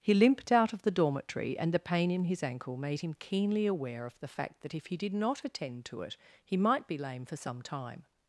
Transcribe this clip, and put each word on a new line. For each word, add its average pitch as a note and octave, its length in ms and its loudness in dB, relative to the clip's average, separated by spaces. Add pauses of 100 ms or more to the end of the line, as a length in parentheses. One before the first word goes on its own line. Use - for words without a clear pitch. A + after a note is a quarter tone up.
He G#3 140 6
limped A#3+ 360 6
out A#3 220 6
of G3+ 80 -10
the - 80 2
dormitory, C#3+ 680 0
and E3 140 0
the F3 80 2
pain F3 300 2
in F3+ 140 0
his F3 180 0
ankle B2+ 340 -6
made C#3+ 260 -4
him E3 140 -6
keenly G#3 520 0
aware B2+ 400 -4
of - 140 -12
the C#3+ 80 -10
fact - 340 -6
that D3 120 -8
if D#3+ 120 -6
he F3+ 100 -6
did F#3+ 180 -4
not A3 300 -2
attend B2+ 420 -8
to G#2+ 160 -10
it E2 140 -10 (280)
he - 120 -2
might A3 320 2
be D#3+ 100 -4
lame B2+ 280 -8
for D3+ 100 -10
some B2 260 -8
time. C3 440 -10 (220)